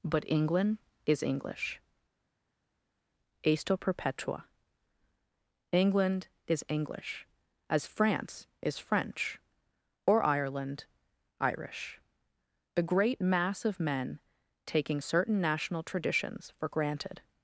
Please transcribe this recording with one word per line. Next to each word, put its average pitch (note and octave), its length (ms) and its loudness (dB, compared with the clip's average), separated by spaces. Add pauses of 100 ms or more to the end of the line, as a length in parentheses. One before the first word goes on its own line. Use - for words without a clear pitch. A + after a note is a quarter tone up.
But D#3 240 0
England F3 520 2 (260)
is D3+ 160 2
English; - 580 -4 (1600)
esto D#3 360 2
perpetua. - 680 -4 (1300)
England F#3+ 560 4 (200)
is D#3+ 200 0
English - 580 -4 (440)
as D3+ 160 2
France - 600 0 (140)
is - 180 -4
French - 640 -4 (680)
or G#3+ 160 6
Ireland C#3 600 -2 (560)
Irish; - 600 -4 (720)
the F3 80 4
great F#3+ 400 2
mass F#3 420 2
of G#3 160 0
men C#3 400 0 (460)
taking D3 340 0
certain F#3 420 0
national D#3+ 440 -2
traditions - 720 -4
for D#3 120 -4
granted. D3+ 520 -2 (220)